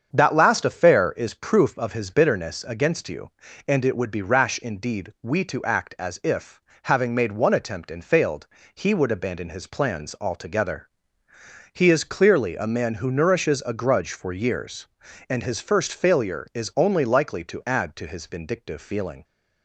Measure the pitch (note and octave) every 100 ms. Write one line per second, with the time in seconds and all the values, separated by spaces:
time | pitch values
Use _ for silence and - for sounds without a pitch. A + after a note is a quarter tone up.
0 | _ C3 C#3+ D#3 F3+ A3+ C3+ - E3+ B2
1 | F2 - A2+ - - A3 C3+ - A2+ A2+
2 | G2 D3 D#3+ G#2 D#2+ - - A2+ D3 E3
3 | - C#2 - _ - - - C#3 C3 A#2+
4 | A#2+ G#2 F#2+ C3 A#2+ - A#2+ G2+ A#2+ G#2+
5 | F2 _ A2+ E3+ F#3 C3 - G#2+ - -
6 | F2+ F#2 E3 A2+ - - _ _ - C3+
7 | B2 A#2+ A#2+ G#2 D#3 G3 - F#2+ E2 E2+
8 | - E3 A2 D2+ - _ _ - G3 G#3
9 | C3 G2+ F#2+ F2 F2 F#2 - - C#3 E2
10 | D2+ - G2+ F2 E2+ - F2+ D2+ _ _
11 | _ _ _ - - - - - F3+ D#3+
12 | - - G3+ F3 G2+ D#2 A2 A#2 A#2+ A2
13 | C3 C3 E3 F3+ - C#3+ - A2+ A#2+ A#2
14 | E2+ - F#2 F2+ A#2+ F2 G1+ - - _
15 | - - - B2+ G#2+ A2+ - G3+ - -
16 | F3+ E3 G2+ D#2+ - A#2 A2 - F#3 F#3
17 | A#2+ B2+ D3+ F#2 E2+ F2+ - B2+ F2 -
18 | E2+ F2 - F2 D#2+ A#2 - D#2 - G#2
19 | F#2 C#2 - _ _ _